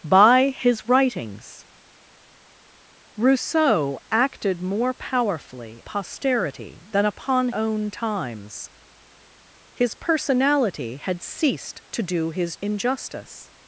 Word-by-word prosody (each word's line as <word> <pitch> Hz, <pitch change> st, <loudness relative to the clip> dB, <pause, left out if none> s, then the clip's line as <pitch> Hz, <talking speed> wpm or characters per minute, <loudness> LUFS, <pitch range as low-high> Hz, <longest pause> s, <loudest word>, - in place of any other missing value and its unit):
By 240 Hz, -, +7 dB
his 245 Hz, -3 st, +1 dB
writings 240 Hz, -, 0 dB, 1.5 s
Rousseau 245 Hz, -, +2 dB
acted 220 Hz, -6 st, +1 dB
more 205 Hz, +8 st, -1 dB
powerfully 145 Hz, -, -4 dB
posterity 205 Hz, -, -3 dB
than 200 Hz, -1 st, +2 dB
upon 255 Hz, +4 st, 0 dB
own 215 Hz, -2 st, -2 dB
times: 125 Hz, -, -6 dB, 1.0 s
his 245 Hz, -2 st, 0 dB
personality 270 Hz, -, +1 dB
had 175 Hz, +4 st, -5 dB
ceased 295 Hz, -5 st, -2 dB
to 230 Hz, -, -2 dB
do 170 Hz, -4 st, -2 dB
his 170 Hz, 0 st, -3 dB
injustice. 210 Hz, +6 st, -4 dB
215 Hz, 90 wpm, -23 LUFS, 175-255 Hz, 1.5 s, By